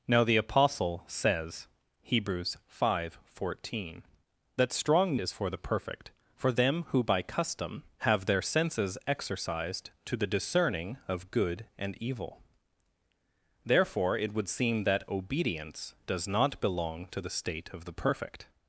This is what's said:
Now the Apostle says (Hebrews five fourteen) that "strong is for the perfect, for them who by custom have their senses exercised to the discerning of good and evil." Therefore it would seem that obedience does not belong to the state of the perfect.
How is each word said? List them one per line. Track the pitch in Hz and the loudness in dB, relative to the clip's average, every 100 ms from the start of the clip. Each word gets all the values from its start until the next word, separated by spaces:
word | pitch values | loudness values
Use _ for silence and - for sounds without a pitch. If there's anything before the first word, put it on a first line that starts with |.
| - | 4
Now | 120 | 4
the | 117 110 | 6 4
Apostle | 107 135 139 - 87 85 | 4 4 4 2 -2 -2
says | - - 110 87 80 - - _ _ _ | -8 0 2 2 -2 -10 -18 _ _ _
(Hebrews | - 120 104 90 87 - | -2 0 0 -2 -4 -10
five | _ - 117 92 85 - | _ -2 0 2 -2 -8
fourteen) | _ - 92 85 - 113 87 80 - _ _ _ _ - | _ -6 -4 -4 -6 -8 -8 -12 -18 _ _ _ _ 0
that | 127 | 0
"strong | - - 160 190 131 | 2 4 4 4 2
is | 92 | -2
for | - 92 | -2 -4
the | 87 | -2
perfect, | - 107 - - - _ _ _ | -2 -2 -2 -12 -14 _ _ _
for | 131 | 0
them | 117 123 165 165 | 4 2 2 0
who | 131 | 2
by | 113 95 | 4 2
custom | - - 170 - 85 104 - _ | 2 -4 -4 -4 -6 -6 -14 _
have | 127 104 98 | 2 4 4
their | 98 | 2
senses | - 156 165 - 98 104 - | 2 0 0 0 -2 -2 -4
exercised | 139 - 95 - 82 82 - - _ - | -4 -4 -4 -4 -4 -4 -6 -12 _ -6
to | 113 | -2
the | 101 | 0
discerning | 98 - 180 165 87 87 123 - | 0 2 2 2 0 -6 -8 -6
of | 90 - | -6 -2
good | 120 92 87 - - | 0 0 -2 -10 -8
and | 98 - | -8 -6
evil." | 117 123 87 - _ _ _ _ _ _ _ _ _ _ _ _ 113 | -6 -6 -8 -12 _ _ _ _ _ _ _ _ _ _ _ _ 2
Therefore | 139 185 107 90 107 | 2 2 0 0 0
it | 104 | -2
would | 107 98 | -2 -4
seem | - 123 113 | 0 0 2
that | 98 98 - | 2 0 0
obedience | 98 95 143 143 78 76 - - _ - | -6 -2 -2 -2 -4 -8 -12 -16 _ -6
does | 107 98 | -4 0
not | 104 135 - | 2 2 2
belong | 110 90 82 80 95 | -2 0 -2 -4 -8
to | - | -8
the | 87 | -6
state | - - 80 - | -6 -6 -6 -10
of | 85 87 | -12 -12
the | |
perfect. | 82 135 - - - - _ | -2 -2 -2 -6 -12 -20 _